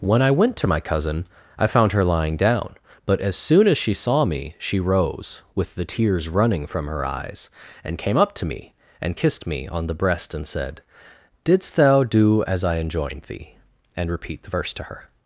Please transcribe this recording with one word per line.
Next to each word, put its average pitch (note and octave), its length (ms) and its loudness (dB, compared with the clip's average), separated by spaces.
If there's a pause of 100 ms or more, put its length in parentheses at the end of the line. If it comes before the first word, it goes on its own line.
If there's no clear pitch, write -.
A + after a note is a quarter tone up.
When G#2+ 220 4
I C3+ 80 4
went G3+ 260 2
to - 100 0
my D#2+ 120 2
cousin, D#2 460 -2 (340)
I - 80 2
found A2 240 4
her G2+ 120 2
lying D#2+ 320 2
down; G2 380 0 (320)
but G2 160 0
as G2 140 -2
soon G3 320 4
as F3 100 2
she - 160 -2
saw C3+ 320 0
me, D2+ 320 -4
she - 220 -2
rose, F#2 640 -2 (100)
with - 220 -4
the F2+ 100 -4
tears F2+ 460 0
running F#2 380 2
from D#2+ 200 -6
her D2+ 160 -4
eyes, - 460 -8 (340)
and E2+ 140 -6
came G#2 180 -2
up G3 200 2
to - 100 -4
me, - 260 -8 (300)
and F2 160 -4
kissed - 320 -2
me C#2 200 -4
on E2 200 -4
the D#2 100 -4
breast F2 380 -2
and D2+ 120 -6
said, C#2+ 360 -6 (600)
"Didst F#3 320 2
thou C#3 260 6
do G#2+ 400 4
as F#2 200 -2
I E2+ 140 0
enjoined D#2+ 460 -4
thee? - 320 -14 (440)
and E2+ 120 -2
repeat E2 320 -8
the - 80 -12
verse E2+ 240 -2
to - 80 -10
her?" - 260 -16 (160)